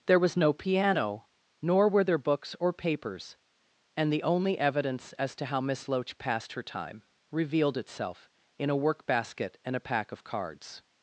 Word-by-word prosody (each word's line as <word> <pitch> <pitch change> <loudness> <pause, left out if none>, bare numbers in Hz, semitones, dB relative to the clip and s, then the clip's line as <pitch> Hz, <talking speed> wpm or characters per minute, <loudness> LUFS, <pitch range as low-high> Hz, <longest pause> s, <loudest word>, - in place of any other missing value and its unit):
There 185 -1 +8
was 180 -1 +3
no 155 -4 +6
piano, 190 - +1 0.3
nor 185 +6 +6
were 205 -1 +6
there 180 -3 +3
books 145 0 -1
or 180 +1 +2
papers, 150 - -4 0.6
and 155 -1 +2
the 150 - +1
only 180 +3 +2
evidence 140 -3 0
as 135 -2 -3
to 145 - -5
how 135 -1 -1
Miss 135 -1 -3
Loach 130 -2 -2
passed - - -3
her - - -6
time 110 0 -9 0.3
revealed 155 -3 +2
itself 130 - -7 0.3
in 145 0 0
a 140 - +3
work 155 +2 0
basket 115 -3 -1
and - - -3
a - - -3
pack - - -2
of - - -12
cards. - - -8
150 Hz, 180 wpm, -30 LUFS, 135-175 Hz, 0.6 s, There